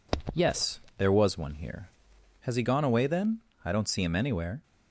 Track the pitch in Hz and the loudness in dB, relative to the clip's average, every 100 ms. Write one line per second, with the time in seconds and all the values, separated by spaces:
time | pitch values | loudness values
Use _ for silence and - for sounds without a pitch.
0 | _ - - 156 170 - - - - - | _ -4 -2 0 0 0 -4 -6 -18 0
1 | 98 101 101 92 71 73 - - 92 _ | 4 6 4 2 -8 -8 -10 -12 -16 _
2 | _ - _ _ - 120 117 135 147 117 | _ -20 _ _ -4 -2 0 0 2 2
3 | 139 170 208 226 _ _ - 104 104 - | 2 0 -2 -4 _ _ -2 -2 -2 -2
4 | 87 85 143 95 85 131 _ _ _ | 0 0 0 -2 -4 -8 _ _ _